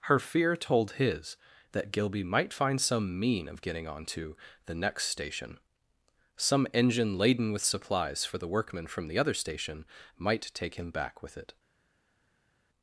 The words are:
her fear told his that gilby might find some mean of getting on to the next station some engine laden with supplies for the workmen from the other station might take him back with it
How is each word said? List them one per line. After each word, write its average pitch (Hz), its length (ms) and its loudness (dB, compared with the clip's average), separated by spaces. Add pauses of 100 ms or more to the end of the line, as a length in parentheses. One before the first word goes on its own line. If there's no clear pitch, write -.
her 139 180 4
fear 170 360 2
told 117 380 2
his 98 440 0 (340)
that 101 200 -2
gilby 104 320 0
might 117 280 0
find 135 280 2
some 101 380 0
mean 101 300 2
of 80 140 -12
getting 82 240 -4
on 78 200 -8
to 80 300 -6 (300)
the 85 80 -6
next 85 320 -2
station - 520 -6 (800)
some 139 360 4
engine 117 460 4
laden 117 340 4
with 104 100 -2
supplies 87 640 0
for - 140 -6
the 87 100 -4
workmen 90 380 -2
from 82 220 -6
the 82 100 -2
other 143 160 2
station 78 500 -6 (320)
might 107 380 0
take - 220 -6
him 85 140 -6
back 76 320 -4
with - 140 -14
it - 180 -14 (1300)